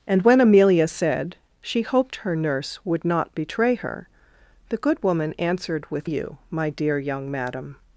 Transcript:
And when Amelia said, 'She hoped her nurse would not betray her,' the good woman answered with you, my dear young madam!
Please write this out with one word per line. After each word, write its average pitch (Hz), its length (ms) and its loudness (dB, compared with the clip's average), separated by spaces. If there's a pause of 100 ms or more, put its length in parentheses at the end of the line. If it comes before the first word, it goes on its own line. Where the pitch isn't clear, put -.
And 190 160 2
when 254 180 6
Amelia 196 460 6
said, 151 480 -2 (260)
'She - 220 -4
hoped 262 340 0
her 180 180 -4
nurse 151 480 -4
would 165 220 -2
not 170 300 -2
betray 226 400 0
her,' - 340 -10 (600)
the 226 80 -4
good 294 260 0
woman 165 340 0
answered 170 540 -4
with 147 200 -6
you, 147 340 -6 (120)
my 160 200 -4
dear 147 280 -2
young 139 320 -6
madam! 131 480 -8 (180)